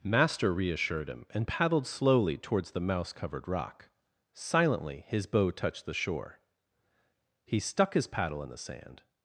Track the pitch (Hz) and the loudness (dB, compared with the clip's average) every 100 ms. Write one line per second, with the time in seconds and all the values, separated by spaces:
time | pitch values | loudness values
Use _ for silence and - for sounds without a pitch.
0 | 101 117 156 - 104 90 92 80 - 82 | 2 4 4 2 0 2 0 0 -2 -2
1 | 71 60 - 110 113 - 170 160 131 - | -6 -10 -6 -4 -2 0 2 2 0 2
2 | 135 131 92 69 - 101 87 90 90 92 | 6 6 4 0 0 -2 0 -4 0 0
3 | 82 - 80 71 85 90 65 - - _ | -2 -8 -8 -6 -4 -4 -4 -12 -20 _
4 | _ _ _ - - 165 170 92 76 71 | _ _ _ -16 0 2 4 2 -4 -10
5 | - 110 95 110 92 - 82 - - 80 | -4 -4 2 2 2 0 -4 -4 -8 -6
6 | - 78 50 - _ _ _ _ _ _ | -4 -4 -8 -18 _ _ _ _ _ _
7 | _ _ _ _ - 110 - - 196 175 | _ _ _ _ -2 -2 0 2 2 2
8 | - - 85 73 69 60 - 62 - 65 | 0 -2 -2 -2 -8 -12 -12 -14 -16 -20
9 | _ _ | _ _